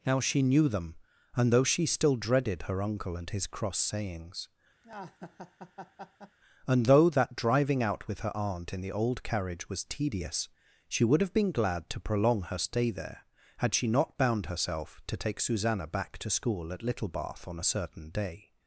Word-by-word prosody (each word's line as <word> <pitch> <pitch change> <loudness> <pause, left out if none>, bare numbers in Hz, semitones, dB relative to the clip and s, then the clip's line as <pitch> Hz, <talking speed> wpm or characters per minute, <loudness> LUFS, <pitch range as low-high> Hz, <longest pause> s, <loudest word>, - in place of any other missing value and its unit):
Now 130 0 +3
she 140 +2 +2
knew 140 +4 +5
them, 85 - -5 0.4
and 120 -1 +3
though 125 +2 +7
she 165 +5 +3
still 150 -2 +4
dreaded 110 - 0
her 95 0 -3
uncle 100 -3 -4
and 85 -1 -9
his 95 -2 -2
cross - - -4
sayings, 90 -4 -3 2.2
and 125 -3 +3
though 145 +6 +9
that 125 -5 +1
driving 135 +2 +3
out 100 -4 -2
with - - -6
her - - -4
aunt 95 -4 -5
in 95 - -6
the 95 +1 -6
old 115 +4 -1
carriage 95 -5 -4
was 95 -3 -4
tedious, 145 -12 -3 0.4
she - - +2
would 145 - +5
have 190 -2 -1
been 205 -4 +3
glad 90 - -1
to - - -5
prolong 110 0 +1
her 90 +1 -6
stay 120 +6 0
there, - - -9 0.3
had - - 0
she - - +3
not 125 +8 +1
bound 120 -7 +2
herself 80 -2 -4
to - - -4
take 105 -1 -4
Susanna 110 -6 0
back 95 +5 -6
to 110 - -7
school 95 -5 -1
at 90 - -9
Littlebath 115 -6 -5
on 85 -2 -9
a - - -8
certain 80 0 -1
day. 95 -2 -6
110 Hz, 180 wpm, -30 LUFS, 90-125 Hz, 2.2 s, though